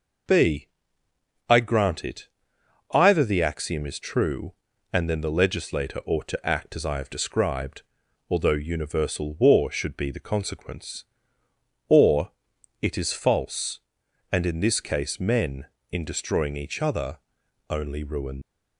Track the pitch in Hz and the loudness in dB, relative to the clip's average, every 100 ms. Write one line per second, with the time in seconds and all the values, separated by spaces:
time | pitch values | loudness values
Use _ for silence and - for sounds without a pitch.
0 | _ _ - 185 107 71 _ _ _ _ | _ _ 2 4 4 0 _ _ _ _
1 | _ _ _ _ - 120 117 113 98 76 | _ _ _ _ 4 4 6 2 2 0
2 | 64 - - _ _ _ _ _ _ 139 | -8 -10 -18 _ _ _ _ _ _ 4
3 | 185 180 113 95 78 - - 80 73 - | 6 6 2 2 2 -2 -6 -4 -4 -8
4 | - 127 87 67 - _ _ _ _ 92 | -4 0 0 -2 -8 _ _ _ _ -2
5 | 85 80 78 80 92 87 - 78 69 - | 0 -2 0 2 2 2 -4 -4 -4 -6
6 | - 80 - - - 76 - - 76 69 | -2 -2 -2 -4 -2 -2 -4 -6 -4 -4
7 | 69 73 - 110 92 65 67 - _ _ | -6 -8 -4 0 0 -2 -8 -12 _ _
8 | _ _ _ 87 82 76 76 85 76 80 | _ _ _ 0 2 0 -2 -4 -2 -2
9 | 76 - 76 76 131 110 71 - 80 - | -2 -4 -8 2 6 6 2 -4 -6 -4
10 | 71 67 - 107 98 - - - - - | -6 -6 -4 -4 -4 -10 -12 -14 -14 -16
11 | _ _ _ _ _ _ _ _ _ 151 | _ _ _ _ _ _ _ _ _ 6
12 | 101 73 85 _ _ _ _ _ 104 - | 8 4 -2 _ _ _ _ _ -4 -2
13 | 85 - 127 98 65 - - - _ _ | -6 -2 0 0 -2 -8 -10 -12 _ _
14 | _ _ _ 92 87 82 107 - - 73 | _ _ _ 0 0 0 0 -2 -2 -4
15 | 71 - 92 120 78 67 - _ _ 90 | -4 -4 -2 0 -2 -6 -14 _ _ -6
16 | 76 71 - 92 73 71 73 - 151 104 | -6 -8 -2 0 0 -4 -8 -4 -4 -2
17 | 67 69 _ _ _ _ _ 76 73 73 | -6 -10 _ _ _ _ _ -6 -4 -6
18 | 73 73 67 69 - _ _ | -6 -6 -6 -8 -12 _ _